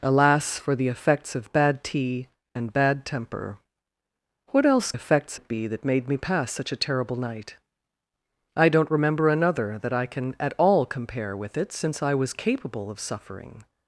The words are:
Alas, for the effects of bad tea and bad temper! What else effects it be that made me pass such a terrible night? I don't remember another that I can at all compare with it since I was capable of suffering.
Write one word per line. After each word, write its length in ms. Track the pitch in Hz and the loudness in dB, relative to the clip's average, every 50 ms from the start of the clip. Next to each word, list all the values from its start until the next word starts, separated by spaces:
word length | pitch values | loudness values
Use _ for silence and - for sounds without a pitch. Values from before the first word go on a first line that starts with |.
| - | 2
Alas, 540 | 135 135 139 143 143 143 151 147 - - | 4 4 6 6 6 6 4 2 -4 -8
for 180 | - - - 139 | -6 -2 -2 -2
the 120 | 120 131 | 0 0
effects 480 | 127 120 - - 160 147 143 - - - | -2 -2 0 2 2 2 2 0 -8 -8
of 180 | 131 110 - - | -8 -8 0 2
bad 300 | 147 147 143 139 131 - | 4 4 4 2 0 -6
tea 440 | - - 147 131 127 127 123 127 _ _ _ _ _ _ | -6 -4 -2 -2 -2 -4 -6 -8 _ _ _ _ _ _
and 180 | 123 117 113 104 | -6 -6 -2 2
bad 320 | 139 139 139 143 139 131 | 2 4 4 2 0 -4
temper! 540 | - 147 131 113 - - 101 101 101 104 - _ _ _ _ _ _ _ _ _ _ _ _ _ _ _ _ _ | -8 -6 -6 -6 -6 -8 -8 -8 -8 -10 -14 _ _ _ _ _ _ _ _ _ _ _ _ _ _ _ _ _
What 180 | _ - 269 277 | _ 2 4 6
else 260 | 294 269 247 202 - | 6 4 4 2 0
effects 480 | - - - - 156 147 - - - | -6 -8 0 2 2 2 2 -4 -16
it 140 | - _ _ | -16 _ _
be 180 | 117 110 110 110 | -4 -4 -2 -4
that 160 | 110 - - | -6 -4 -2
made 240 | 135 131 131 120 127 | 0 0 0 0 0
me 80 | 143 | -4
pass 340 | 135 - 160 190 170 131 - | -4 -2 -2 -2 -2 -2 -4
such 220 | - - 139 - | -6 -8 -6 -6
a 60 | 143 - | -6 -6
terrible 380 | - - 139 127 123 - 127 | -4 -2 -2 -2 -2 -4 -4
night? 400 | 120 127 120 113 110 107 - - _ _ _ _ _ _ _ _ _ _ _ _ _ _ _ _ _ _ _ _ | -6 -6 -6 -8 -10 -14 -16 -20 _ _ _ _ _ _ _ _ _ _ _ _ _ _ _ _ _ _ _ _
I 120 | 143 160 165 | 4 4 6
don't 220 | 156 160 156 - | 6 4 2 2
remember 380 | 160 151 147 151 156 151 156 156 | 0 2 2 2 2 2 2 2
another 500 | 151 156 165 175 170 139 113 104 107 107 | 4 4 2 2 2 0 -4 -4 -4 -6
that 120 | - 120 | -4 -2
I 140 | 127 123 123 | -2 -2 -2
can 280 | 123 - 139 127 131 127 _ | -4 -6 -6 -6 -6 -4 _
at 140 | 143 143 - - | -6 -4 0 2
all 280 | 160 190 202 170 127 | 4 6 6 4 2
compare 500 | - - 127 117 - 120 120 107 101 98 | 0 -4 -8 -8 -6 -6 -6 -6 -6 -6
with 220 | 98 104 101 - 151 | -6 -8 -6 -4 -6
it 140 | 170 - | -6 -6
since 300 | - - - 156 147 - | -6 -4 -4 -4 -2 -2
I 120 | 151 143 143 | -2 0 0
was 180 | 135 135 127 | 0 0 -2
capable 580 | - - - 220 254 269 - 123 - 113 101 104 | -4 -4 -2 -2 -2 -2 -4 -8 -8 -8 -8 -8
of 100 | 104 - | -10 -10
suffering. 640 | - - 117 104 _ - 98 95 - - - 110 107 _ _ _ _ | -8 -10 -10 -10 _ -14 -16 -14 -14 -16 -18 -20 -20 _ _ _ _